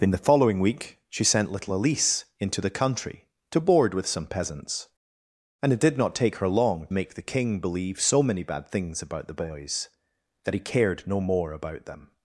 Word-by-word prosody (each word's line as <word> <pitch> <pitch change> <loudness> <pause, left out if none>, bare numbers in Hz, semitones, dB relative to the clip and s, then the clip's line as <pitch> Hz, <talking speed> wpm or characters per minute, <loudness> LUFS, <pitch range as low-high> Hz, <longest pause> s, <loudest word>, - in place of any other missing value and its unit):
In 100 - +5
the 95 - +2
following 120 -3 +5
week 100 +5 -1
she - - -2
sent 105 -2 +5
little 100 0 -5
Elise 140 +10 +3
into 100 0 -2
the 100 -1 -2
country 130 0 -3 0.2
to 165 - +2
board 165 - +5
with 95 0 -3
some - - -1
peasants, 70 -1 -5 0.7
and 140 - +3
it 125 - +2
did 155 +3 +4
not 125 -3 0
take 115 -4 +1
her 95 - -1
long 95 -5 +1
make 95 -1 -3
the - - -10
king 120 -7 -2
believe 90 +1 -4
so 140 +2 +5
many 105 -9 -1
bad 70 -1 -7
things 85 -5 -4
about - - -9
the - - -12
boys, 75 -3 -5 0.6
that - - -2
he - - -2
cared - - 0
no 100 +1 -1
more 90 -4 -1
about 75 - -10
them. - - -16
100 Hz, 200 wpm, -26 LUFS, 90-120 Hz, 0.7 s, In